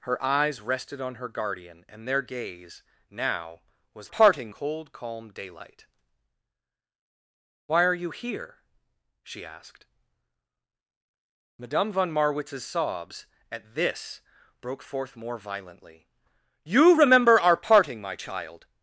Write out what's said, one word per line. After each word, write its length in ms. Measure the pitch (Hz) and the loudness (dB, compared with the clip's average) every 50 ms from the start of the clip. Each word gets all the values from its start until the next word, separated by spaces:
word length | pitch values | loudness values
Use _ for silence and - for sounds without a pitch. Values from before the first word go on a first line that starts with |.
Her 200 | - 127 123 - | -2 -4 -4 -2
eyes 400 | - 131 139 143 147 151 143 113 | 0 0 2 2 2 0 -2 -6
rested 380 | 104 113 127 127 - - 143 131 | -4 -4 -4 -4 -4 -12 -10 -8
on 160 | 131 127 127 | -8 -8 -8
her 140 | 110 123 117 | -10 -12 -10
guardian 560 | 107 117 107 104 95 92 87 87 82 85 - | -6 -6 -4 -4 -6 -8 -12 -18 -20 -20 -20
and 200 | - - 107 113 | -20 -20 -14 -8
their 140 | 123 135 139 | -4 -4 -4
gaze, 600 | 127 117 127 123 117 101 90 87 87 85 - - _ _ _ _ _ _ | -4 -6 -8 -8 -8 -8 -10 -14 -18 -20 -20 -20 _ _ _ _ _ _
now, 520 | 101 110 127 135 107 87 82 82 85 - _ _ _ _ _ _ _ | -10 -6 -4 -4 -4 -4 -6 -10 -14 -18 _ _ _ _ _ _ _
was 180 | 110 104 | -18 -18
parting 440 | - - - 220 202 170 147 120 107 | -14 4 8 8 8 8 4 -6 -12
cold, 420 | 101 - 139 147 156 160 160 - | -10 -8 -6 -6 -6 -6 -10 -14
calm 400 | - - 127 117 113 113 113 110 | -16 -12 -10 -10 -10 -12 -14 -16
daylight. 540 | 92 101 98 92 87 78 - - _ - - _ _ _ _ _ _ _ _ _ _ _ _ _ _ _ _ _ _ _ _ _ _ _ _ _ _ _ _ _ _ _ _ _ _ _ _ | -14 -14 -14 -12 -14 -16 -18 -18 _ -20 -20 _ _ _ _ _ _ _ _ _ _ _ _ _ _ _ _ _ _ _ _ _ _ _ _ _ _ _ _ _ _ _ _ _ _ _ _
"Why 180 | - 156 170 175 | 0 0 2 2
are 100 | 180 180 | 2 0
you 160 | 175 175 170 | -2 -6 -8
here?" 480 | - - - 247 226 123 82 - - _ _ _ _ _ _ _ _ _ _ _ _ _ | -8 -8 -8 -8 -6 -8 -10 -12 -18 _ _ _ _ _ _ _ _ _ _ _ _ _
she 240 | _ - - 107 87 | _ -16 -14 -14 -14
asked. 400 | 80 80 80 - - _ - - _ _ _ _ _ _ _ _ _ _ _ _ _ _ _ _ _ _ _ _ _ _ _ _ _ _ _ _ _ _ _ _ _ _ - | -14 -16 -18 -20 -20 _ -20 -20 _ _ _ _ _ _ _ _ _ _ _ _ _ _ _ _ _ _ _ _ _ _ _ _ _ _ _ _ _ _ _ _ _ _ -18
Madame 320 | 123 117 139 160 202 220 | -12 -2 0 0 0 0
von 200 | 180 190 185 170 | 0 -2 -2 0
Marwitz's 540 | 156 151 151 147 147 147 139 - 147 131 - | 0 2 2 2 0 -2 -6 -6 -10 -12 -12
sobs, 600 | - - 170 156 120 95 87 85 90 - - - _ _ _ _ _ | -6 -4 -2 -2 -2 -4 -6 -10 -12 -16 -20 -20 _ _ _ _ _
at 240 | 117 117 104 110 110 | -12 -12 -12 -10 -4
this, 460 | 143 175 143 - - - - - - _ _ _ _ _ _ _ _ | -2 -2 -2 -2 -6 -14 -16 -18 -20 _ _ _ _ _ _ _ _
broke 220 | - 123 135 131 | -8 -8 -8 -8
forth 340 | - - - 135 135 123 - | -10 -8 -6 -6 -6 -6 -10
more 220 | 117 113 117 120 113 | -12 -8 -8 -8 -8
violently. 680 | 98 104 98 98 95 90 85 - 92 85 82 80 _ _ _ _ _ _ _ _ _ _ _ _ _ | -8 -8 -10 -8 -10 -14 -20 -20 -20 -20 -20 -20 _ _ _ _ _ _ _ _ _ _ _ _ _
"You 360 | 151 180 247 311 359 339 302 | 0 2 6 8 8 8 8
remember 400 | 302 247 254 254 247 233 233 202 | 8 8 8 6 8 8 6 8
our 180 | 165 180 170 | 8 6 4
parting, 440 | - - - 226 208 180 151 123 110 | 4 6 8 8 8 8 4 -6 -8
my 160 | 101 98 92 | -8 -8 -8
child! 500 | - - - 98 92 85 80 85 85 - _ _ _ | -8 -8 -8 -6 -6 -6 -8 -14 -18 -20 _ _ _